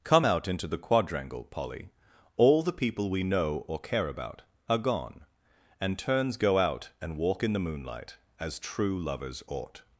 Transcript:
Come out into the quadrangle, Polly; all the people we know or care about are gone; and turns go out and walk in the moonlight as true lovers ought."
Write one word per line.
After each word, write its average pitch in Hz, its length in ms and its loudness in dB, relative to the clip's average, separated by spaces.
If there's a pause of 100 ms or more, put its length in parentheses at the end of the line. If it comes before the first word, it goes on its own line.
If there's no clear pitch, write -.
Come 160 220 6
out 92 240 2
into 90 180 -2
the 80 120 -2
quadrangle, 69 640 0
Polly; 65 460 -10 (480)
all 143 240 8
the 170 100 0
people 107 380 -2
we 95 120 0
know 87 460 0
or 80 140 -6
care 101 280 -2
about 64 360 -10 (260)
are 117 80 4
gone; 110 460 -4 (560)
and 95 180 -2
turns 131 380 -2
go 98 240 4
out 78 300 0 (120)
and 82 160 -6
walk 87 240 0
in 110 100 0
the 98 140 -2
moonlight 65 520 -10 (200)
as 80 220 -8
true 98 420 -2
lovers 67 460 -6
ought." 67 360 -10 (160)